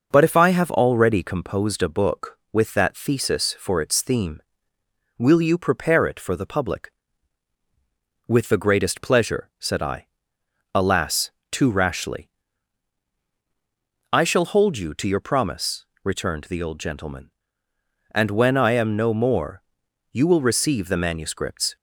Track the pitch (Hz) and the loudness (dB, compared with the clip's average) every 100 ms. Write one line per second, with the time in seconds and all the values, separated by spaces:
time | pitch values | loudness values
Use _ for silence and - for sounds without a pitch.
0 | _ 139 156 165 180 180 165 - 123 120 | _ 4 6 4 4 4 0 0 2 4
1 | 113 104 - 90 - 98 104 - 87 76 | 4 2 -2 -8 -4 -2 -2 -2 -4 0
2 | 98 - - _ _ 107 110 - 92 - | -2 -2 -10 _ _ -2 0 0 0 -2
3 | - 139 - 71 - - - 87 76 - | -6 -4 -2 -2 -4 -6 -2 -2 0 -4
4 | - 123 87 76 _ _ _ _ _ _ | 0 -2 -2 -8 _ _ _ _ _ _
5 | _ - 123 165 165 170 - 127 - 160 | _ -2 4 4 4 0 0 -2 2 2
6 | 90 - - 87 95 151 113 73 - _ | 2 -4 -6 -6 -4 -4 -4 -6 -10 _
7 | _ _ _ _ _ _ _ _ _ _ | _ _ _ _ _ _ _ _ _ _
8 | _ _ - 117 - 104 104 101 92 - | _ _ 0 0 2 0 4 2 2 -4
9 | - 127 107 73 - _ - 90 73 62 | 2 2 2 -4 -8 _ -4 -2 -4 -6
10 | _ _ _ _ _ _ _ 98 95 92 | _ _ _ _ _ _ _ 0 2 2
11 | 76 - - _ _ - 135 95 92 - | 0 -4 -6 _ _ 0 0 2 0 -2
12 | - - - _ _ _ _ _ _ _ | -8 -10 -14 _ _ _ _ _ _ _
13 | _ _ _ _ _ _ _ _ _ _ | _ _ _ _ _ _ _ _ _ _
14 | _ 127 165 190 170 208 208 123 82 - | _ 0 2 0 2 2 2 0 -6 -4
15 | 101 95 - 139 98 67 - - _ _ | -2 -2 0 -2 -2 -4 -6 -8 _ _
16 | 98 95 98 78 - 87 82 78 87 73 | -6 -4 -4 -6 -6 -6 -6 -8 -10 -8
17 | 78 67 69 _ _ _ _ _ _ _ | -10 -14 -18 _ _ _ _ _ _ _
18 | _ - 107 101 123 135 113 120 110 107 | _ -2 0 2 2 2 2 2 0 0
19 | 117 110 123 104 73 90 _ _ _ _ | 0 0 0 0 -4 -10 _ _ _ _
20 | _ 117 165 170 127 107 - 131 90 90 | _ -2 2 4 2 0 -2 -2 -2 -2
21 | 87 82 78 - 69 _ - - | -2 -4 -10 -8 -8 _ -8 -6